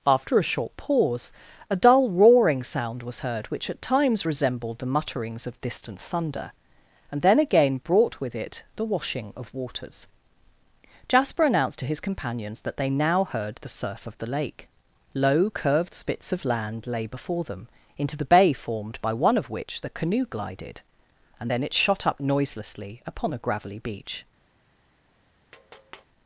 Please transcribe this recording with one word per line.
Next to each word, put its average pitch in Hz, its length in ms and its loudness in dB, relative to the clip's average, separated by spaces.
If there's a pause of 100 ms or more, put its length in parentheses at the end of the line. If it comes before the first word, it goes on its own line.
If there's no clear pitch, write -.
After 143 340 4
a 175 40 2
short - 340 -4
pause, 170 540 0 (380)
a 202 60 0
dull 247 340 6
roaring 190 540 6
sound 120 400 -2
was - 160 -4
heard, 117 300 -4
which - 200 -6
at - 140 -8
times 262 440 2
resembled 127 540 0
the 127 80 -6
mutterings 123 600 -2
of 120 140 -10
distant - 400 -6
thunder, - 520 -6 (580)
and 143 120 -4
then 202 180 6
again 147 380 4
brought 202 420 2
with 123 160 -6
it - 260 -8 (140)
the 214 80 -4
washing 139 520 -4
of - 160 -12
waters. - 540 -8 (1000)
Jasper 269 340 2
announced 180 380 2
to 131 60 -4
his 147 140 -2
companions 117 600 -6
that - 160 -8
they 135 140 -2
now 156 340 2
heard 110 320 -4
the - 120 -10
surf - 380 -2
of 110 120 -12
the 113 80 -6
lake. 135 420 -6 (460)
Low 139 360 4
curved 151 440 0
spits - 380 -4
of 185 120 -6
land 113 420 -4
lay 117 200 -4
before 170 380 -6
them, 98 220 -10 (320)
into 143 180 0
the 143 100 -4
bay 180 260 8
formed 110 500 -6
by 110 100 -2
one 170 260 2
of 135 120 -4
which - 300 -6
the 139 100 -8
canoe 214 360 -2
glided, 95 560 -10 (580)
and 117 100 -6
then 123 160 -2
it - 100 -6
shot - 320 0
up - 140 0
noiselessly 135 840 -2
upon - 260 -4
a 123 60 -6
gravelly 107 420 -4
beach. - 460 -10 (2000)